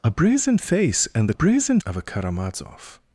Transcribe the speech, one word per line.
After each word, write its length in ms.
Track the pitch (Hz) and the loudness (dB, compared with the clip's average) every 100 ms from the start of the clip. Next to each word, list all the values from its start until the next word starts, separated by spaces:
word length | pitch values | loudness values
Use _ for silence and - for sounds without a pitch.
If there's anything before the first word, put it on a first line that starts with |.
"A 60 | 117 | 0
brazen 480 | 104 185 269 269 226 | 2 2 2 2 0
face, 500 | - 185 175 - - | 2 0 2 0 -2
and 160 | 113 107 | 0 0
the 60 | |
brazen 480 | - 170 262 269 240 | 2 2 2 2 0
of 180 | - 90 | 0 -8
a 40 | |
Karamazov!" 960 | - 104 90 87 92 - - - - - _ | -6 -6 -4 -4 -6 -8 -16 -18 -20 -20 _